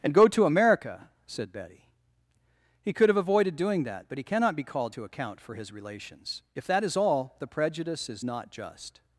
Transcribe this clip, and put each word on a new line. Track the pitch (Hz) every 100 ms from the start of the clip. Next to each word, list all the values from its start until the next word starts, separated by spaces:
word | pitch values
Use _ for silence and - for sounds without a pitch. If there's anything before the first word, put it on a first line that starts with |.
"And | -
go | 151 220
to | 226
America," | 180 165 226 202 113 92 - _ -
said | - 101
Betty. | 101 85 90 _ _ _ _ _ _ _ _ _ _
"He | 208
could | - 220
have | 202
avoided | 185 208 190
doing | 151 196 190
that | 123 95 -
but | 131
he |
cannot | 127 214 233
be | 156
called | 131 143 117
to | 120
account | 104 - 120 95
for | - 113
his | 101
relations. | 104 101 104 - - - - _
If | - -
that | 185
is | 208 190
all | 202 139 131 _
the | 190
prejudice | - 156 156 165 160 -
is | 104
NOT | 123 120 -
just." | - 95 - - _ _